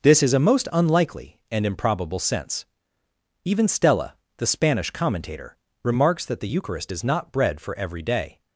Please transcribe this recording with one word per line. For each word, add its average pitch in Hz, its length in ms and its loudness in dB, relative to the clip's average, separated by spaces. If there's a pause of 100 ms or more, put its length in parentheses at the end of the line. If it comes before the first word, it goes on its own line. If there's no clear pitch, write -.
This 151 200 8
is 131 100 4
a 135 60 4
most 226 340 2
unlikely 165 640 0 (140)
and 107 120 -2
improbable 92 540 -2
sense. - 480 -4 (800)
Even 208 220 2
Stella, 107 480 2 (220)
the 117 100 -2
Spanish 135 420 0
Commentator, 80 680 -6 (260)
remarks 135 420 0
that - 140 -4
the 104 80 -6
Eucharist 101 480 -6
is 90 120 -6
not 147 280 -4
bread 95 280 0
for - 200 -10
every 85 240 -6
day. 92 340 -4 (180)